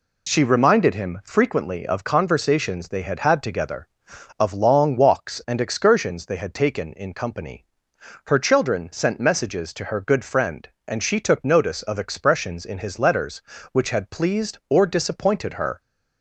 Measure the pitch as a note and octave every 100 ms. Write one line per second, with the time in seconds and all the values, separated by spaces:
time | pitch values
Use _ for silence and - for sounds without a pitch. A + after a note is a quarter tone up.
0 | _ _ - - B2 B2 C3+ A3 E3 G#2
1 | F#2 F2+ - - B3+ D3 D#2+ F2 - F#2+
2 | - D3+ F3+ D#3+ - D3+ - F2+ E2+ G2
3 | F#2 F2+ D3 D#3+ A#2 F2+ D2+ C2 - _
4 | _ - - - G#2+ G2 A2+ C#3 D3+ A#2
5 | C3+ - - - - A#2+ A#2+ - G3+ A#3
6 | G2 E2+ - F#2 F#2+ - C#3+ C3 D#2+ -
7 | F#2+ F2 A#2+ A2 D2+ A#1+ _ _ _ _
8 | - - - C#3 - C#4 E3 F#2+ E2+ -
9 | C3 G#2+ B2+ F3+ A2 F#2+ E2 - G#2 G#2+
10 | G2 C3+ - C3 G#2+ D2+ - _ - A2+
11 | - G#3+ - D#3+ C3 E3 F#2+ D#2 - G#2
12 | - - C#3 D#3 G2 E2+ - F#2+ G#2+ F2+
13 | C#3 A2 C#2+ - _ - - C3 A#2+ A2+
14 | F#2+ - E3+ G#3 G#3+ - _ D3 G3 F3
15 | - F3 F#3+ G#3+ F#2 - C#2+ - _ _
16 | _ _